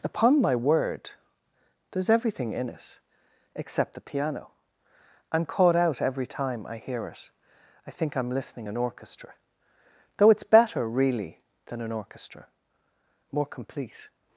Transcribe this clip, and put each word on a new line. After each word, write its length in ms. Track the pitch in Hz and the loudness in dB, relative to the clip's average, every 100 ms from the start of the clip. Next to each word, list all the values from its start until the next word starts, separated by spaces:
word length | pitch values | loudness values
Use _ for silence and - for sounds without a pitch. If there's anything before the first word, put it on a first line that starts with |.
Upon 380 | - - 233 302 | -6 2 4 6
my 140 | 175 | 4
word, 560 | 123 127 160 107 80 - - _ _ _ _ _ _ _ | 2 2 2 0 -4 -10 -20 _ _ _ _ _ _ _
there's 180 | 185 185 | -4 2
everything 440 | 226 233 - 117 | 2 0 -4 -4
in 160 | 90 127 | -2 -4
it 300 | - - - _ _ _ _ _ | -8 -16 -18 _ _ _ _ _
except 420 | - - - 127 | -12 -6 -2 -2
the 60 | - | -4
piano! 500 | - 143 147 131 - _ _ _ _ _ _ _ _ | -8 -4 -4 -6 -12 _ _ _ _ _ _ _ _
I'm 120 | 160 | -4
caught 300 | 170 - 180 | -2 4 4
out 260 | 170 175 135 | 6 2 2
every 260 | 131 131 123 | -2 -2 -6
time 380 | - 135 120 - | -4 -4 -4 -8
I 100 | 113 | -10
hear 300 | - 120 95 | -8 -6 -6
it; 240 | - - _ _ _ _ _ - | -10 -20 _ _ _ _ _ -18
I 40 | |
think 240 | - 156 | -6 -4
I'm 160 | 139 123 | -2 -2
listening 380 | 127 127 - 104 | -4 -6 -10 -6
an 100 | 113 | -4
orchestra. 560 | 123 - 107 - - - _ _ _ _ _ _ _ - | -4 -6 -14 -14 -16 -20 _ _ _ _ _ _ _ 4
Though 120 | 214 | 6
it's 140 | 214 | 6
better, 440 | - 220 233 151 113 | 8 6 6 -2 -2
really, 520 | 120 135 123 85 - _ _ - | 2 2 0 -6 -12 _ _ -12
than 160 | 117 | -8
an 100 | 113 | -6
orchestra, 560 | 110 101 - - - - _ _ _ _ _ _ _ _ | -6 -8 -14 -14 -16 -20 _ _ _ _ _ _ _ _
more 140 | 143 143 | -4 -4
complete." 640 | - 113 - 120 - - _ _ | -6 -10 -8 -10 -12 -20 _ _